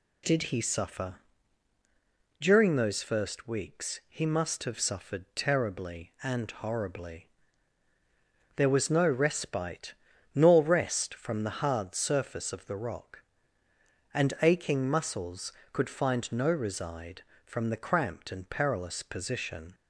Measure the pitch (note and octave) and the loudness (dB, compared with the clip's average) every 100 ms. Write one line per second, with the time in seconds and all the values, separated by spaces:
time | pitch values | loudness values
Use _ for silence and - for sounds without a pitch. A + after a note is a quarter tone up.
0 | _ _ - E3 - A#2+ - - F#2 - | _ _ 0 0 2 -2 -2 -4 -4 -6
1 | F#2 F#2 _ _ _ _ _ _ _ _ | -8 -8 _ _ _ _ _ _ _ _
2 | _ _ _ _ D#3 G#3 G#3 C#3+ A2 G2 | _ _ _ _ 6 6 8 4 2 -2
3 | - A2 G2 - - A2+ E2+ - - - | -2 -2 -2 -8 -6 -6 -6 -10 -10 -10
4 | _ - D#3+ D#3 D#3+ - - A2 - F#2+ | _ -4 0 0 -2 -4 -6 -4 -4 -4
5 | - G2 F#2+ - - C#3 A2+ F#2+ F2+ E2+ | -6 -10 -6 -4 0 2 0 -4 -8 -10
6 | E2 _ C3 B2 A2 - G#2+ A#2 G2 F2 | -14 _ -4 -4 -4 -6 -4 -4 -4 -6
7 | E2+ E2 _ _ _ _ _ _ _ _ | -10 -12 _ _ _ _ _ _ _ _
8 | _ _ _ _ _ - C#3 C3+ - D#3+ | _ _ _ _ _ 0 4 4 2 2
9 | F3 B2+ D3 - - G2 F2 E2+ - - | 4 2 0 -2 -6 -6 -6 -8 -16 -18
10 | _ _ _ C3+ D#3+ E3+ D3 F3 G2+ - | _ _ _ 6 10 10 8 2 2 -4
11 | - - - A2 G#2+ - D3 B2 F#2 - | -6 -8 -6 -2 -2 0 0 0 -2 -6
12 | - C#3+ A#2+ F#2+ - F#2+ - G2+ A#2 F#2 | 0 0 -2 -8 -8 -10 -8 -8 -6 -8
13 | - - _ _ _ _ _ _ _ _ | -12 -20 _ _ _ _ _ _ _ _
14 | _ C#3+ C#3 - D#3+ F3 - C#3 C3 D#3 | _ 0 0 6 4 4 0 0 2 0
15 | - G#2+ F2 F2+ - - - - C3 - | -2 -6 -6 -8 -14 -14 -8 -2 -2 0
16 | C3+ B2 - A#2 C#3 E3+ G#2+ F#2 F2 E2 | 0 0 -2 -2 0 0 -2 -4 -8 -8
17 | E2+ E2+ - - _ A#2+ A2+ A2 - F3 | -12 -16 -20 -20 _ -4 -2 -4 0 0
18 | A#2+ - - F#2+ F2+ - C#3+ G#2 F2 - | 0 -6 -10 -10 -10 -2 0 0 -4 -10
19 | - G2 - B2 - E2+ E2 F#2+ | -8 -10 -6 -6 -6 -10 -14 -18